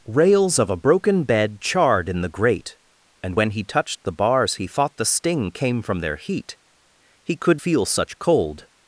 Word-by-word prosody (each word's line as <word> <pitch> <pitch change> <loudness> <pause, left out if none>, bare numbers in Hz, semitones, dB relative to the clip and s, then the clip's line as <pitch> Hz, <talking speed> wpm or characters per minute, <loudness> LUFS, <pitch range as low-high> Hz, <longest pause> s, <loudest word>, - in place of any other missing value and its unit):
Rails 175 - +4
of 110 - +2
a - - -1
broken 190 - +3
bed 105 -5 0
charred - - +2
in 90 -2 -4
the 90 - -4
grate, - - -1 0.4
And 90 -1 -8
when 110 0 +2
he 105 +1 -5
touched - - -3
the - - -4
bars 130 -1 +1
he 95 - -7
thought 140 - -2
the 115 - -3
sting 140 - +1
Came 120 +1 -3
from 100 -4 -4
their 75 -3 -4
heat - - -8 0.7
he 170 - -2
could 170 -1 +2
feel 165 +2 0
such - - -1
cold 75 0 0
115 Hz, 190 wpm, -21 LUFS, 95-160 Hz, 0.7 s, Rails